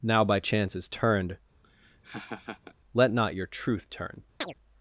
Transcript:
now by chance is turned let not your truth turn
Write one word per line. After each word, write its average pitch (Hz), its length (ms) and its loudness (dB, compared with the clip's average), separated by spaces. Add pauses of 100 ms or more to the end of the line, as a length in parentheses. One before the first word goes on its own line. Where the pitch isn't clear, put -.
now 113 200 4
by 101 160 4
chance 101 360 0
is 90 120 -6
turned 98 500 0 (1600)
let 120 180 6
not 107 220 0
your 92 120 -4
truth - 440 -4
turn - 320 -12 (580)